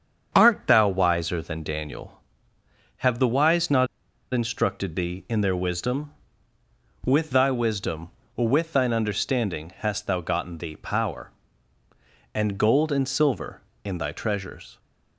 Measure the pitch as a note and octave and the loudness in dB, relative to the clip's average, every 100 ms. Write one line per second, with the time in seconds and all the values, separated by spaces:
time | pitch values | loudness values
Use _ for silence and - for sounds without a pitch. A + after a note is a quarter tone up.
0 | _ _ _ F#3 A3+ G#3 - A2+ G#2 F#2 | _ _ _ 4 4 4 2 4 4 4
1 | F2 F2 E2+ F2 D#2+ E2 D#2 D#2 D2+ A1+ | 2 2 0 -4 -4 -6 -4 -6 -6 -10
2 | A1 - _ _ _ _ _ _ _ _ | -12 -18 _ _ _ _ _ _ _ _
3 | C3 A#2+ B2 B2+ D3+ E3+ - C#3 B2+ _ | -2 2 0 2 2 2 2 2 2 _
4 | _ _ _ B2 A#2 - G#2 - F#2+ E2 | _ _ _ -2 -2 0 -2 0 -4 -2
5 | F2 F2+ - A2+ G2+ F#2 F2+ F2+ B2 C3 | -4 -6 -4 0 0 0 -2 -2 -2 -4
6 | D3 _ _ _ _ _ _ _ _ _ | -6 _ _ _ _ _ _ _ _ _
7 | - C#3+ D#3 B2+ C3+ B2+ A#2 G2+ F2+ D#2 | 0 0 2 2 2 2 0 0 -4 -6
8 | E2 _ _ - A#2+ C#3+ E3 C#3 B2 A2+ | -10 _ _ -2 2 2 2 0 2 2
9 | G#2 G2 - B2+ G#2+ D#2+ E2 - G#2+ G#2 | 0 -2 -2 0 0 -4 -8 -4 -4 -4
10 | - F#2 E2+ E2+ E2+ E2 E2 D#2 - G#2+ | -2 -2 0 -2 -2 -8 -8 -10 -4 -2
11 | G#2+ B1+ A#1 _ _ _ _ _ _ _ | -2 -6 -14 _ _ _ _ _ _ _
12 | _ _ _ A2 G#2+ G2 G#2+ C3+ D3+ C#3 | _ _ _ -2 -2 2 4 4 2 0
13 | C3 - D3 G2+ - - _ _ G2+ F2+ | -2 2 0 0 -8 -12 _ _ -6 -4
14 | D2 - A2+ G2+ G2 - - - _ _ | -4 -4 -4 -4 -6 -14 -18 -20 _ _
15 | _ | _